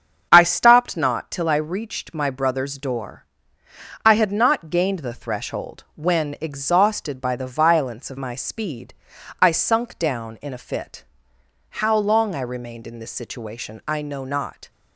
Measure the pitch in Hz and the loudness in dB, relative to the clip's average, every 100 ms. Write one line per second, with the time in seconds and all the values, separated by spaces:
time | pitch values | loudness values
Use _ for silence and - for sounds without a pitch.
0 | _ _ _ 175 170 - 233 240 - 170 | _ _ _ 8 8 4 8 8 6 0
1 | 139 113 - - 165 151 151 190 220 - | 0 0 -4 -2 0 0 0 -6 -6 -10
2 | - 160 143 131 135 127 139 139 135 120 | -8 -4 -4 0 -2 0 -6 -6 -4 -4
3 | 101 - _ _ _ _ _ - - - | -6 -14 _ _ _ _ _ -20 -20 0
4 | 220 214 208 208 247 294 160 170 190 185 | 4 4 2 2 2 2 -2 0 0 -2
5 | 135 117 - 107 - 107 85 - _ - | -6 -8 -4 -4 -4 -8 -8 -14 _ -4
6 | 160 170 147 143 156 139 - 175 208 208 | 0 0 0 -6 -8 -8 0 4 4 0
7 | - 131 127 127 127 127 156 165 131 113 | -8 -4 -4 -4 -4 2 4 4 2 -6
8 | - 139 131 120 - - 208 120 110 - | -10 -8 -8 -8 -10 -6 -6 -6 -12 -20
9 | _ - - - 180 165 - 226 247 - | _ -20 -20 2 2 2 0 0 -2 -2
10 | 160 123 113 113 143 127 - 120 - - | -2 -2 -6 -10 -10 -10 -6 -6 -6 -16
11 | _ _ _ _ _ _ _ - 220 220 | _ _ _ _ _ _ _ -4 0 0
12 | 202 220 220 156 123 123 120 117 117 117 | 2 2 2 -2 -4 -6 -8 -10 -12 -12
13 | 110 - 120 - 110 117 - 110 - 151 | -10 -8 -8 -8 -8 -8 -10 -10 -6 -4
14 | 147 139 135 143 107 - - _ _ | -4 -6 -4 -4 -4 -10 -20 _ _